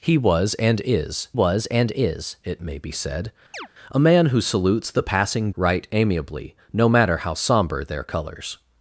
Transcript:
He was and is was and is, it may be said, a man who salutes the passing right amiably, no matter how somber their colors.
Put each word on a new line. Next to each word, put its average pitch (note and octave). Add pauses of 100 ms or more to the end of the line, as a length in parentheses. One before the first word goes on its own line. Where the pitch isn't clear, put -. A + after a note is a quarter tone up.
He E3
was G2+
and A2+
is -
was G2
and A#2
is, -
it F2
may D#2+
be D2
said, D#2+ (580)
a C3+
man E3
who B2
salutes G2
the -
passing G2+
right F2+
amiably, E2 (160)
no A2+
matter A2+
how E2
somber D#2
their D2
colors. - (220)